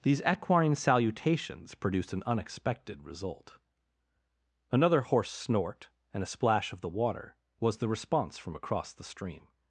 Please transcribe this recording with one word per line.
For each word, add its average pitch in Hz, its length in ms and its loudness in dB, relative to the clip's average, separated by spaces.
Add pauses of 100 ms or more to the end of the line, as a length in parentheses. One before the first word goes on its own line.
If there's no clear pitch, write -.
These 143 220 4
equine 165 500 4
salutations 120 1000 2
produced 92 360 0
an 92 140 -4
unexpected 110 760 -4
result. 76 540 -10 (1120)
Another 151 300 4
hoarse 117 280 0
snort - 600 -2 (240)
and 101 100 -4
a - 40 -6
splash - 460 0
of 95 80 -14
the 90 80 -6
water 107 460 -4 (240)
was 113 180 0
the 120 100 -2
response 110 500 -2
from 82 180 -10
across - 380 -4
the - 100 -20
stream. - 440 -12 (220)